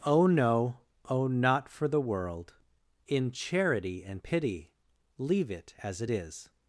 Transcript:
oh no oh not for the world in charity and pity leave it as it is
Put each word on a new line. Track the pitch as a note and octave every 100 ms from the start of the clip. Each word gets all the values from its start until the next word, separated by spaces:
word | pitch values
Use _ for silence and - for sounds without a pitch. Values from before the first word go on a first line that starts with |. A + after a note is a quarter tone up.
oh | D3 D3+
no | F#3 E3+ A#2+ A#2 B2 B2 _ _ -
oh | C3 C3
not | B2+ B2+ C3+ -
for | - D3+
the | D3+
world | B2 G2 F2+ E2+ E2+ _ _ _ _ _ -
in | C#3 B2+
charity | B2 - F3 F#3+ A2+ F#2 F#2
and | F#2+ F#2+
pity | - E3 C#3+ F2+ D#2 _ _ _ _ -
leave | C3+ G3 C3+
it | F2 - -
as | G#2 F2+
it | A#2
is | A2 E2 - - _